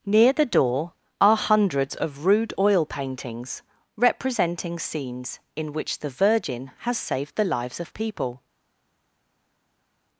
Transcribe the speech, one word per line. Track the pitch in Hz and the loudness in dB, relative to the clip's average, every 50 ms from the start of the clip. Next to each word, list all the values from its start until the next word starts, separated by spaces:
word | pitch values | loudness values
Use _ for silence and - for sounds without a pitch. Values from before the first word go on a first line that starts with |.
| _ | _
Near | 202 202 220 226 254 269 | 2 4 6 6 6 4
the | - 302 | 2 0
door | 233 - 165 135 123 123 135 160 170 _ _ _ _ _ _ | 2 4 2 2 4 0 -2 -4 -6 _ _ _ _ _ _
are | 190 208 220 | 4 4 4
hundreds | 214 - - 214 214 208 180 139 139 139 139 - | 2 4 2 4 4 4 2 2 0 0 -2 -2
of | - - 156 135 139 147 | -4 -4 -4 -4 -2 2
rude | 185 202 214 226 214 - | 2 4 4 2 -2 -2
oil | - 196 208 202 180 156 | 0 2 4 4 2 0
paintings | - - 151 139 135 131 123 - 123 113 117 123 - - - _ _ _ _ _ _ _ | -2 -4 -6 -4 -4 -6 -6 -6 -8 -6 -6 -8 -10 -12 -14 _ _ _ _ _ _ _
representing | - 233 240 - _ - 262 240 - 180 165 175 - - 170 170 165 | 2 2 2 2 _ -4 -4 0 0 0 0 -2 -4 -6 -8 -6 -6
scenes | - - - 151 139 127 123 127 127 - - - _ _ _ | -8 -6 -6 -6 -4 -4 -6 -8 -10 -10 -14 -16 _ _ _
in | - 156 151 143 | -6 -6 -4 -4
which | 156 - - - - | -6 -6 -6 -8 -6
the | - 143 | -8 -8
Virgin | 127 - 190 208 226 220 - - 123 120 131 131 - _ | -2 2 2 2 2 2 0 -4 -6 -6 -8 -12 -14 _
has | - 240 247 | -4 -4 -4
saved | - - - 147 131 143 - _ | -4 -4 -4 -4 -4 -4 -4 _
the | - 214 | -2 0
lives | 185 139 120 123 127 - - | 0 0 -2 -2 -4 -6 -8
of | 170 - _ | -10 -10 _
people. | - 226 220 - - 143 123 123 127 _ _ _ _ _ _ _ _ _ _ _ _ _ _ _ _ _ _ _ _ _ _ _ _ _ _ _ _ _ _ _ _ _ _ _ | -4 -4 -4 -2 -4 -4 -4 -4 -10 _ _ _ _ _ _ _ _ _ _ _ _ _ _ _ _ _ _ _ _ _ _ _ _ _ _ _ _ _ _ _ _ _ _ _